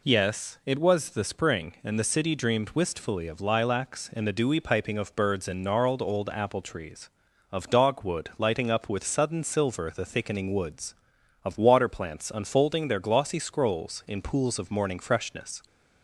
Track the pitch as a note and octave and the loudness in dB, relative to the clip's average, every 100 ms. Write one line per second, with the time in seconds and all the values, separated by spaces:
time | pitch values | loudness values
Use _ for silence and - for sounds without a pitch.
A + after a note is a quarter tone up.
0 | D3 A2+ G2 - - - - C3+ F3 F3+ | 4 4 4 -2 -10 -10 -4 2 4 4
1 | - - G2+ - D#3+ G#2+ E2 - A2 G#2+ | 0 -4 -4 0 0 0 -4 -10 -4 -2
2 | G#2+ D#3 D#3+ D3+ A#2+ A2 G#2+ D3+ F3 - | 0 0 0 0 0 0 -2 -2 -2 -4
3 | - G2 E2 D#2 G2+ A2+ A#2+ B2 C3 - | -4 -4 -6 -4 0 2 2 0 -4 -12
4 | - A#2 G#2+ G2+ B2 D#3 - A2 G#2+ G#2 | -10 -4 -2 0 0 0 2 0 0 -4
5 | G2+ - G2+ G2 G2 F#2 F#2+ G#2+ B2+ B2+ | -4 0 0 0 -4 -4 0 2 2 0
6 | F#2+ G#2 G2+ G#2+ G#2 G2+ - F2 D#2 - | -2 -2 -2 -4 -4 -6 -8 -12 -12 -16
7 | - _ _ _ _ F#2+ - A#2+ C3+ C3+ | -20 _ _ _ _ -8 4 6 6 2
8 | G2 E2 - - A2 A2+ A#2 A2+ - G2 | -4 -4 -6 0 0 2 0 0 0 -4
9 | - - D3+ E3 D#3 D#3 C#3+ F#2+ D#2+ F2 | -2 0 0 -2 -2 0 0 0 -6 -6
10 | F2+ A#2+ - G2+ F#2+ G2 E2 C#2 - - | -4 -4 -2 -4 0 -2 -2 -8 -14 -14
11 | _ _ _ _ F#2+ G2 A2+ B2+ A#2+ - | _ _ _ _ -8 6 8 8 4 -2
12 | F2 D#2 - G#2+ G2+ C3+ D3+ D#3+ D3+ G2+ | -8 -8 -8 -6 2 4 4 0 0 -2
13 | G#2+ A#2 C#3+ E3+ - - B2 E2+ - - | 2 2 2 -6 -4 0 0 0 -6 -12
14 | - G#2 - C#3 B2+ A2 F2+ G#2 G2 F2+ | -8 -6 -2 0 0 -2 -4 -2 -2 -4
15 | - A#2 - A2+ - - _ _ _ _ | 0 0 0 -12 -14 -16 _ _ _ _